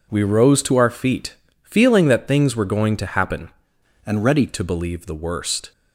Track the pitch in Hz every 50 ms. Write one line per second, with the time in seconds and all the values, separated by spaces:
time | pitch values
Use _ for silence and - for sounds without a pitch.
0 | _ _ 104 104 104 98 104 110 120 139 143 135 - - 135 123 123 117 - -
1 | - 131 123 - - - - _ _ _ _ _ _ _ - 202 233 254 233 202
2 | 170 143 120 107 - - 139 143 143 135 120 117 104 92 104 104 107 107 110 -
3 | 101 92 - 98 95 - 82 - 82 - _ _ _ _ _ _ _ _ _ _
4 | _ - 107 107 104 127 147 143 117 - - - 98 87 90 85 87 87 87 82
5 | - 85 82 78 82 82 87 78 - - - - - - _ _ _ _